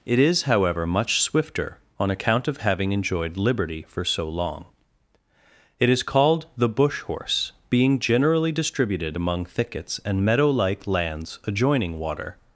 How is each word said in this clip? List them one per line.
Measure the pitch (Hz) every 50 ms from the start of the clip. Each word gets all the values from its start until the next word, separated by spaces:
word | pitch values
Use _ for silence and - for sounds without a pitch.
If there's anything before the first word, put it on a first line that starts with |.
| _
It | - 120 123
is, | 139 160 175 170 -
however, | 135 120 104 95 87 82 85 82
much | 85 87 98 117 - - -
swifter, | - - - 156 151 - - - 78 - - - _ _ _ -
on | 101 98
account | 95 - - 117 113 123 -
of | 156 139
having | - - 107 95 90 98 95
enjoyed | 101 98 95 - 92 85 82 82 82
liberty | 95 98 117 127 104 87 80 80 80 76
for | - - - 87
so | - - - 82
long. | 78 80 85 87 80 73 - - - _ _ _ _ _ _ _ _ _ _ _ _ _ _ _ _ _ _ _ _ _ _
It | 117 120
is | 127 127 -
called | - - 139 139 156 160 165 - - _
the | 120 120 117
bush | 107 135 139 147 - -
horse, | - - 80 - - - - - - - - _ _ _
being | 123 123 127 135 139 123
generally | - - 117 123 139 156 165 160 160 165
distributed | 156 156 156 - - - 127 101 98 82 80 80 78
among | 87 87 87 87 87 87
thickets | - - - 120 - - 76 - - - - _
and | 104 98 95 98
meadow | 104 113 127 147 147
like | 139 120 98 95 101 - -
lands | 101 95 90 85 82 78 78 80 - - - -
adjoining | 110 101 101 123 139 147 131 101 85 82 78
water. | 80 78 76 71 - - - _ _ _ _